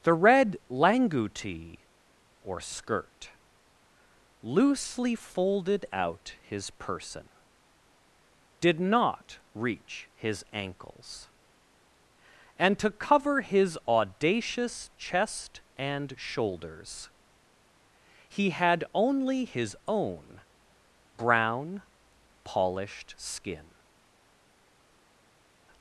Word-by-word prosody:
The 165 Hz, -, +6 dB
red 215 Hz, +3 st, +8 dB
langoutee, 125 Hz, -, +1 dB, 0.6 s
or -, -, -8 dB
skirt, -, -, -6 dB, 1.1 s
loosely 250 Hz, -, +2 dB
folded 200 Hz, -1 st, -1 dB
out 85 Hz, -3 st, -4 dB
his 100 Hz, -2 st, -8 dB
person, -, -, -10 dB, 1.3 s
did 170 Hz, 0 st, +4 dB
not 215 Hz, +7 st, +1 dB
reach -, -, -6 dB
his 110 Hz, -5 st, -5 dB
ankles; 100 Hz, -3 st, -10 dB, 1.3 s
and 185 Hz, +4 st, +4 dB
to 215 Hz, 0 st, +1 dB
cover 285 Hz, +6 st, +3 dB
his 195 Hz, -, +2 dB
audacious 155 Hz, -, +1 dB
chest -, -, -3 dB
and 140 Hz, +1 st, -5 dB
shoulders 85 Hz, -10 st, -6 dB, 1.2 s
he 200 Hz, -2 st, +1 dB
had 175 Hz, -2 st, +3 dB
only 260 Hz, +5 st, +2 dB
his 120 Hz, -, -5 dB
own -, -, -4 dB, 0.8 s
brown 120 Hz, -, +2 dB, 0.6 s
polished 95 Hz, +2 st, -3 dB
skin. -, -, -9 dB
170 Hz, 70 wpm, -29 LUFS, -, 1.3 s, red